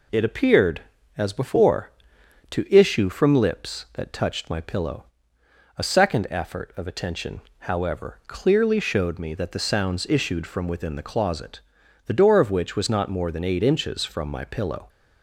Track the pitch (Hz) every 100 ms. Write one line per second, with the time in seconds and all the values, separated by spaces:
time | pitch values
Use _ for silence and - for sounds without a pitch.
0 | _ 113 107 - 262 196 92 76 - _
1 | _ - 101 101 - - 196 - - _
2 | _ _ _ _ _ - - 196 196 -
3 | 95 - 147 139 98 - - - - -
4 | - - 98 - - 82 - 98 80 -
5 | - _ _ _ _ _ _ - 107 -
6 | 120 123 - 87 82 - - - 90 -
7 | 92 82 - - - _ - 90 90 -
8 | - - - - 185 208 226 214 - 107
9 | 87 85 82 82 87 101 - 107 95 90
10 | - 143 - 85 80 95 87 87 85 71
11 | - 117 98 78 - - _ _ _ _
12 | - 110 202 208 117 92 85 - 101 107
13 | - 95 85 82 90 90 117 156 - -
14 | - - 76 67 - - 92 57 - _
15 | _ _